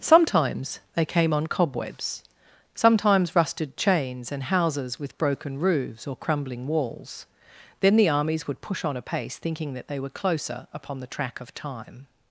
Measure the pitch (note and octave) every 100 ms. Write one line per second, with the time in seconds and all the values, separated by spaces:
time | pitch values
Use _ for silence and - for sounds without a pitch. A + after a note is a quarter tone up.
0 | - E4 E4 F3+ C3 B2+ C3+ - _ -
1 | D#3+ F3 E3 D3+ D#3 - E3 B2+ A2 -
2 | - - _ _ _ _ _ - A3+ A3+
3 | G#3 G3 F3+ F3+ D#3 - D3 - - F3+
4 | C3 B2+ A#2+ C#3 C3 F3+ E3+ C#3+ B2+ -
5 | C#3+ - D3 C#3 C#3+ C3+ F3+ D#3+ B2+ A2
6 | - C3 - D3 C3 A#2+ C3 D#3+ B2 -
7 | - - - _ _ - - _ G3 A3
8 | F#3+ D3 D3+ D#3+ - C3+ - G3 D#3+ B2+
9 | - D3+ A#2+ - E3 D#3 D3+ B2+ - C#3+
10 | C#3 - F#3+ E3 - A2+ - D3 - C3+
11 | B2+ - B2+ - A#2+ - D3 A#2+ A2 B2
12 | C#3 _ _